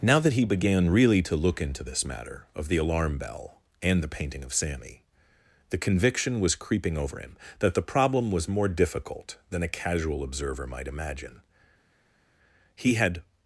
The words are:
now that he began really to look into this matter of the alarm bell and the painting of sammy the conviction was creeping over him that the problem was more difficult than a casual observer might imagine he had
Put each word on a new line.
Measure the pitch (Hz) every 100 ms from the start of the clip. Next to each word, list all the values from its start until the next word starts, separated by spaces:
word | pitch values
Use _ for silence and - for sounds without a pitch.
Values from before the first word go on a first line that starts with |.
now | 107 151
that | 156
he | 120
began | 110 98 101 95 87
really | 101 123 101
to | -
look | 80 87 -
into | 73 71
this | 71 69
matter | 65 60 60 - -
of | - 78
the | 87
alarm | 80 82 80 69
bell | - 60 - _ _ _
and | 90 90
the | 76
painting | - 73 69
of | 64
sammy | - 78 65 60 - _ _ _ _ _ _ _
the | -
conviction | - 92 123 127 135 120
was | 90
creeping | - - 107 92 78
over | 71 -
him | - - - -
that | 98
the | -
problem | - 139 131 131 117
was | 90 87
more | 101 101
difficult | 87 87 - - - - - _
than | 87
a | 85
casual | - 87 87 80 71
observer | 69 65 71 67 64
might | 64 67
imagine | 71 76 69 64 58 _ _ _ _ _ _ _ _ _ _ _ _ _ -
he | 127
had | 113 98 87 - _